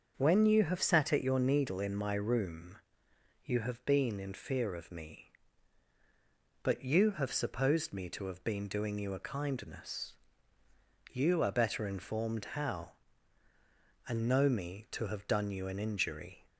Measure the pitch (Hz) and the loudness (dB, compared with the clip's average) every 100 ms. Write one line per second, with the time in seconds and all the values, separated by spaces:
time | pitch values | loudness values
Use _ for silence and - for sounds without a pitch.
0 | _ - 139 196 214 214 160 180 - 160 | _ 2 4 6 6 6 4 0 4 4
1 | 143 143 131 131 127 143 139 95 101 101 | 4 0 2 2 4 2 2 0 0 0
2 | 104 101 104 120 92 80 87 98 _ _ | 0 0 2 2 0 -6 -12 -18 _ _
3 | _ _ _ _ - 120 110 120 - 143 | _ _ _ _ -2 -2 -2 -4 2 2
4 | 127 101 98 95 - 131 110 87 - 85 | 2 -2 -6 -8 -4 -2 -2 -4 -8 -12
5 | 80 80 - _ _ _ _ _ _ _ | -12 -16 -20 _ _ _ _ _ _ _
6 | _ _ _ _ _ _ - 120 127 160 | _ _ _ _ _ _ -2 -2 2 4
7 | 214 180 139 - 117 - 135 160 - 98 | 4 2 -4 -2 -4 0 2 2 -2 -6
8 | 90 - 95 90 - 101 101 104 107 104 | -8 -6 -6 -4 -4 -2 -2 -2 -2 -2
9 | 101 95 - 139 147 131 - 82 - - | -4 -4 -6 -4 -2 -4 -6 -12 -10 -10
10 | - - _ _ _ _ _ _ _ _ | -10 -14 _ _ _ _ _ _ _ _
11 | - 123 151 175 110 110 113 - 104 98 | -12 -2 0 2 2 2 2 0 -4 -4
12 | - 110 113 113 - 147 143 87 82 _ | -4 -2 -2 -2 -4 -4 -2 -2 -8 _
13 | _ _ _ _ _ _ _ _ _ _ | _ _ _ _ _ _ _ _ _ _
14 | - 113 113 131 143 113 87 98 - - | -4 0 2 4 4 2 -2 -10 -10 -6
15 | 104 104 - 107 101 98 95 98 110 101 | -4 -4 0 0 0 -2 -4 -2 -2 -2
16 | 90 76 87 - _ | -2 -4 -12 -16 _